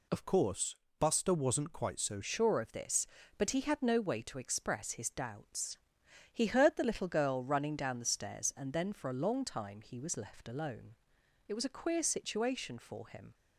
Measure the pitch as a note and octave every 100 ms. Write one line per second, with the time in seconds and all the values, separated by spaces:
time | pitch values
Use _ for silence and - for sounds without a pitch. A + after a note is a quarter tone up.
0 | _ - - F#3+ A2+ F#2 - - _ _
1 | D#3 - - F3 C3 A#2+ D3 - G#2+ -
2 | - G#2 - - A3+ C#3+ A2+ - - -
3 | - - - - G3+ C4+ C#4 D4+ A#3+ A#3
4 | F#3+ A2+ - C3+ - - - A#2 - -
5 | A2+ - B2 G#2 - - - - _ _
6 | _ - - - A3 B3+ D4+ - B3 -
7 | F3+ D#3+ C#3+ C3 B2+ C#3+ D3 D3+ C3+ B2
8 | A#2+ - G2+ G#2 A#2+ - C3+ E3 F#3+ G#3
9 | C3 B2+ F3 C4 - B2 G2+ G#2 - B2
10 | D#3 - G2+ - - B2+ D#3 A2 G#2+ -
11 | _ _ _ _ - G#3+ B3 - E4+ E4+
12 | D4+ - - G#3+ A#3+ C4 - A#2 - G#2+
13 | G#2+ G#2+ A2 - _